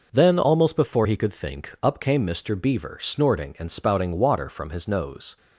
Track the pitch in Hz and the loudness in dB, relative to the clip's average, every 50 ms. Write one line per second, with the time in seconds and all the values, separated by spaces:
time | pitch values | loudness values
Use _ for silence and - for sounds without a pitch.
0 | _ _ - 127 165 180 180 175 - 139 160 165 165 156 - - 139 - - 120 | _ _ 2 4 6 6 6 4 4 4 4 4 4 2 2 0 -2 0 2 2
1 | 110 104 107 - 113 104 - - - 71 69 71 - - - _ - - - - | 2 2 2 0 0 -2 -2 -6 -10 -8 -8 -10 -14 -16 -10 _ -2 -2 -2 0
2 | - 135 139 143 110 87 85 - - - 107 92 - 135 135 80 - - - - | -2 0 0 2 0 0 -2 -4 -4 -4 -4 -2 0 -2 -2 -2 -4 -8 -12 -8
3 | - - - - 147 139 107 78 73 71 - - 82 82 - - - 110 101 92 | -8 -6 0 2 2 2 2 0 -2 -10 -10 -10 -8 -6 -6 -2 0 0 2 2
4 | 92 90 85 90 117 139 - - - - - - 76 73 78 87 - - 101 95 | 0 -2 0 0 2 2 2 0 -2 -8 -8 -10 -10 -8 -6 -6 -4 -2 -2 -2
5 | 73 69 65 - - - - _ _ _ _ | -2 -4 -10 -12 -12 -12 -14 _ _ _ _